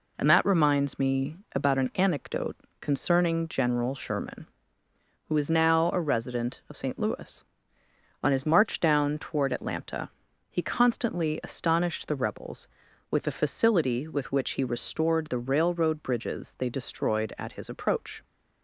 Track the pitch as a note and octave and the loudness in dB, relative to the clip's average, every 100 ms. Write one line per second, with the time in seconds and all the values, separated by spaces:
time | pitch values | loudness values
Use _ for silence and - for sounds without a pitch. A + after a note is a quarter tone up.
0 | _ - D3+ E3+ G3 F3 D3+ C#3+ C#3 - | _ 0 4 4 4 4 4 4 0 0
1 | C3+ C3+ C3+ E3+ - C#3+ C#3+ C3+ C3 - | 0 0 -2 -8 -6 0 2 2 0 2
2 | F#3+ D3 - G#2 - - _ _ - C#3+ | 2 0 -2 -4 -4 -6 _ _ -2 -2
3 | - F3 F3 E3 E3 - B2 A#2+ A#2+ C#3 | 2 2 4 0 -2 0 0 2 -2 -4
4 | - G2+ C2+ - - _ _ _ _ _ | -4 -4 -4 -10 -16 _ _ _ _ _
5 | _ _ _ D#3 D3 E3 D#3+ E3 E3 F3+ | _ _ _ -2 2 2 4 4 2 0
6 | D3+ A#2 B2 A#2+ A#2+ - _ - C3+ - | 0 0 0 -2 -2 -6 _ -6 -6 -2
7 | G#3+ - - - _ _ _ _ _ _ | -2 -2 -8 -18 _ _ _ _ _ _
8 | _ _ C#3 C3+ D3+ E3 A3 - D#3+ D3 | _ _ 0 2 4 4 4 2 2 4
9 | C#3+ D3+ - D3+ C#3 C3 - F2+ - - | 2 -2 -4 -2 0 -2 -4 -4 -6 -8
10 | - _ _ _ _ - - - B3 - | -8 _ _ _ _ -4 -4 2 2 2
11 | A3+ F3 D#3 D3+ - - E3+ E3 F3 - | -4 0 -2 -2 -6 -4 0 2 0 -4
12 | - C#3 A#2 - - - - _ _ _ | -6 -2 -2 -4 -12 -12 -16 _ _ _
13 | _ D3+ - - D3 - A3+ G#3 C3+ A#2+ | _ -2 0 -2 -2 2 2 4 2 -2
14 | D#3 D3 - C#3 - - B2+ A#2+ - - | -2 -4 0 -2 0 -2 -2 -2 -2 0
15 | D#3+ D#3+ D#3 B2 B2 C#3+ E3+ E3+ D#3+ D#3 | 0 0 0 -4 0 2 2 2 0 0
16 | - A#2+ G2 E2 - - B2 B2 - - | -2 -2 -2 -6 -8 -4 -2 -2 -6 -2
17 | C3 G#2+ A2 - A2 - F#2+ A#2+ - F3 | 0 0 -2 -4 -8 -8 -10 -2 0 0
18 | - - _ _ _ _ | -4 -14 _ _ _ _